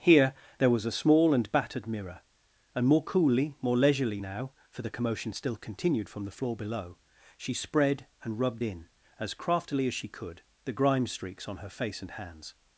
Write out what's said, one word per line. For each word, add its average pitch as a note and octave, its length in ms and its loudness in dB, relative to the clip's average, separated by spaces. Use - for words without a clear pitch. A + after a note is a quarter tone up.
Here, C#3 300 8
there B2+ 100 6
was A2+ 160 2
a A2+ 80 -2
small D#3 400 6
and A#2 180 2
battered B2+ 340 -2
mirror, G2 360 -8
and B2+ 140 0
more D3+ 160 4
coolly, D3 560 2
more B2 160 0
leisurely B2+ 460 2
now, G2 320 -8
for - 140 -12
the A#2 80 -6
commotion A#2 420 -4
still A#2 240 -6
continued A#2 500 -4
from G#2 180 -10
the G2 60 -10
floor A#2+ 240 -6
below, G#2 440 -8
she - 200 -8
spread C#3+ 500 0
and A2 160 -6
rubbed A#2+ 240 -2
in, F#2+ 280 -6
as G#2+ 140 -6
craftily D3 520 -2
as A#2+ 80 -2
she - 140 -10
could, E2+ 340 -12
the C3 80 -6
grime C3+ 340 2
streaks - 420 -10
on G2+ 100 -8
her G2 120 -12
face - 320 -6
and F#2+ 80 -10
hands. E2 460 -14